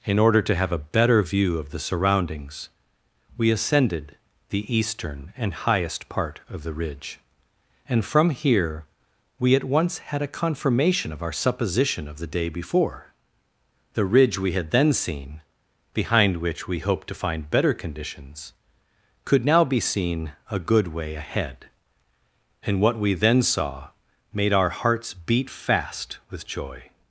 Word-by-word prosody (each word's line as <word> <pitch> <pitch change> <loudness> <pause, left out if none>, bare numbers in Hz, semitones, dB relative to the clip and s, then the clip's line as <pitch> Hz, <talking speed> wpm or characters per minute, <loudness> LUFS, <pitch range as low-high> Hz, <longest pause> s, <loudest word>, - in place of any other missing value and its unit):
In 100 -2 0
order 110 0 +6
to 105 0 0
have 95 +2 0
a 85 -4 -2
better 115 +8 +4
view 95 -3 0
of 75 -1 -9
the - - -8
surroundings 85 -6 -1 0.7
we 115 -1 +3
ascended 110 - +1 0.3
the 105 +4 -3
eastern 90 -9 -3
and 110 -7 -3
highest 85 0 -1
part - - -4
of 75 - -10
the 80 - -6
ridge, 75 -3 -7 0.7
and 115 -3 +1
from 155 - +4
here 100 - +1 0.5
we 125 +1 +5
at 135 - 0
once 155 +6 +1
had 145 0 -5
a 145 - -6
confirmation 150 - +1
of 75 - -11
our - - -4
supposition 75 - 0
of 75 0 -13
the 85 +1 -7
day 85 +2 -2
before. 85 +1 -2 0.8
The 105 - +1
ridge 120 +1 +5
we 95 -2 -1
had 90 -4 -3
then 145 +5 +5
seen, 75 - -3 0.5
behind 105 -6 +4
which 85 -1 -4
we 90 -2 -3
hoped - - -2
to - - -7
find 80 -2 -5
better - - +4
conditions, 75 -1 -10 0.7
could 135 -3 +3
now 165 +3 +7
be 135 -5 0
seen 85 -7 -2 0.2
a 100 - -2
good 105 +1 +2
way 80 -1 -6
ahead. 75 0 -6 1.0
And 100 -2 0
what 115 +2 +4
we 105 -2 +1
then 115 +6 +4
saw 70 - -1 0.4
made 105 0 +1
our 95 -2 +4
hearts 115 +5 -1
beat 115 +9 -1
fast - - -2
with - - -10
joy. - - -9
95 Hz, 155 wpm, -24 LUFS, 80-115 Hz, 1.0 s, now